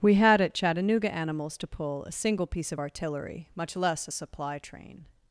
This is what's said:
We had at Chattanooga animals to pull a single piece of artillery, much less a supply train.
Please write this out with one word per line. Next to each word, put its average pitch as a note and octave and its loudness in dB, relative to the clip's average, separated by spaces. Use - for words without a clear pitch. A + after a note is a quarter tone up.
We G#3 8
had G#3+ 8
at F3+ 2
Chattanooga G3 0
animals D#3 -4
to - -8
pull C#3+ -6
a - -12
single F#3+ -2
piece - -6
of D3 -6
artillery, D3 -8
much E3 -8
less F3 0
a - -12
supply D3 -8
train. - -18